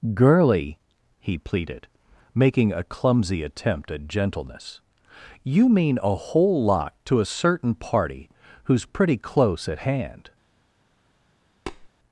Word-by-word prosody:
"Girlie," 120 - +4 0.4
he - - -5
pleaded, 85 - -7 0.5
making 125 -4 +3
a 85 - -5
clumsy 95 -4 0
attempt 75 -1 -5
at 75 0 -10
gentleness, 95 -7 -6 0.6
"you 200 - +4
mean 165 - +3
a 100 0 0
whole 160 - +1
lot 100 -2 0
to 130 - +2
a 105 - +1
certain 165 - 0
party 65 -8 -4 0.3
who's 125 -4 +1
pretty 175 - 0
close - - 0
at - - -6
hand. 135 -2 -5
120 Hz, 115 wpm, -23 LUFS, 95-145 Hz, 0.6 s, Girlie